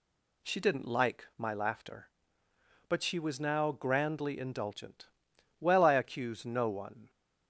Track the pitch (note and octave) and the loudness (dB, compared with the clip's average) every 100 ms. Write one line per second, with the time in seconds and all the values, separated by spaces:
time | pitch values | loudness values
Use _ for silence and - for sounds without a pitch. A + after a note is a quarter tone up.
0 | _ _ _ _ - G3+ G3+ C3+ - A#2+ | _ _ _ _ -10 0 0 0 -2 2
1 | B2 - - - A2+ G#2 G#2 A2 - A2 | 2 0 -20 -6 -4 0 -2 -2 -12 -18
2 | - _ _ _ _ _ _ _ _ E3+ | -20 _ _ _ _ _ _ _ _ -2
3 | - F3 D#3 C3+ D3 D3+ D3+ C3 B2+ C3 | -2 -4 -4 -4 -2 0 0 -2 0 2
4 | D3+ D3+ C#3+ C#3 C3 B2 G#2 - G#2+ - | 2 -2 -4 -4 -6 -6 -6 -8 -16 -18
5 | - _ _ _ _ _ D#3+ F#3 E3 C3+ | -20 _ _ _ _ _ 4 8 8 6
6 | - - A#2+ A2 B2 A#2+ A2+ G2 G#2 A2+ | 0 -8 -8 -6 -4 -2 0 -2 -10 -16
7 | G#2+ _ _ _ | -20 _ _ _